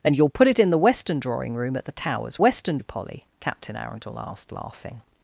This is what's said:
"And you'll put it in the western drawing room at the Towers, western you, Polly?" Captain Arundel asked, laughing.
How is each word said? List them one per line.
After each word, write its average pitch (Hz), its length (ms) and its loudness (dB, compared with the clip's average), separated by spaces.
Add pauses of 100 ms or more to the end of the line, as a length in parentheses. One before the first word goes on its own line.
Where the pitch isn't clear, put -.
"And 147 140 4
you'll 147 120 6
put 262 180 6
it 254 120 4
in 202 100 6
the 170 80 2
western 180 420 2
drawing 123 340 -4
room 123 220 -4
at - 100 -6
the - 60 -10
Towers, 120 480 -6
western 185 420 2
you, - 60 -8
Polly?" - 400 -10 (160)
Captain - 360 -8
Arundel 113 420 -10
asked, - 320 -10
laughing. - 520 -12 (200)